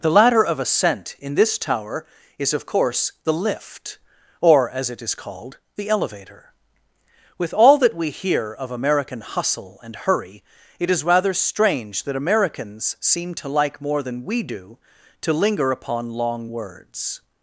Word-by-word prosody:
The 160 Hz, -, +2 dB
ladder 220 Hz, +4 st, +7 dB
of -, -, -2 dB
ascent -, -, +2 dB
in 140 Hz, 0 st, -7 dB
this 220 Hz, +5 st, +4 dB
tower 105 Hz, -2 st, -4 dB, 0.3 s
is -, -, +1 dB
of -, -, -5 dB
course -, -, +1 dB
the 160 Hz, -, +1 dB
lift, 185 Hz, +7 st, -5 dB, 0.4 s
or, 150 Hz, -7 st, +7 dB
as 130 Hz, +1 st, -3 dB
it 120 Hz, -, -10 dB
is 115 Hz, -3 st, -1 dB
called, 105 Hz, +8 st, -13 dB, 0.2 s
the 205 Hz, 0 st, -7 dB
elevator. 105 Hz, -, -4 dB, 0.8 s
With 175 Hz, -2 st, -4 dB
all 260 Hz, +7 st, +9 dB
that 245 Hz, -, +3 dB
we 165 Hz, -2 st, -2 dB
hear 145 Hz, -, -2 dB
of 130 Hz, +3 st, -9 dB
American 130 Hz, -1 st, -1 dB
hustle 95 Hz, -2 st, -3 dB
and 115 Hz, 0 st, -13 dB
hurry 105 Hz, -, -2 dB, 0.4 s
it 175 Hz, -, -2 dB
is 180 Hz, -6 st, +2 dB
rather 180 Hz, +3 st, +3 dB
strange 135 Hz, -, +1 dB
that 140 Hz, -, -4 dB
Americans 145 Hz, -, 0 dB
seem 175 Hz, 0 st, +2 dB
to 145 Hz, -, -7 dB
like 145 Hz, 0 st, 0 dB
more 145 Hz, 0 st, -2 dB
than 125 Hz, -2 st, -8 dB
we 235 Hz, +3 st, -2 dB
do 105 Hz, -, -11 dB, 0.4 s
to 160 Hz, -, 0 dB
linger 160 Hz, -5 st, +1 dB
upon 120 Hz, -2 st, -5 dB
long 120 Hz, 0 st, -4 dB
words. 110 Hz, -6 st, -7 dB
145 Hz, 160 wpm, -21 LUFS, 115-180 Hz, 0.8 s, all